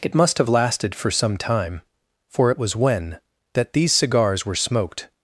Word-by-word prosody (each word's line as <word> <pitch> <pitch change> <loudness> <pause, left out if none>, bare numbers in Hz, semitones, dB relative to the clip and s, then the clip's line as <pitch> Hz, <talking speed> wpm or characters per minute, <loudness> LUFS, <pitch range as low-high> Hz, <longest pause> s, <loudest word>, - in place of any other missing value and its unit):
It - - -5
must 170 +1 +4
have 120 - +2
lasted 120 -4 +1
for - - -3
some 110 -4 +1
time, 95 -6 -3 0.5
for 125 -2 +2
it 125 - +1
was 110 -5 -3
when 110 -10 -1 0.3
that 125 -1 -1
these 155 +1 +3
cigars 110 -6 +2
were 100 -2 -5
smoked. 105 -1 -2
115 Hz, 185 wpm, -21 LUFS, 100-125 Hz, 0.5 s, must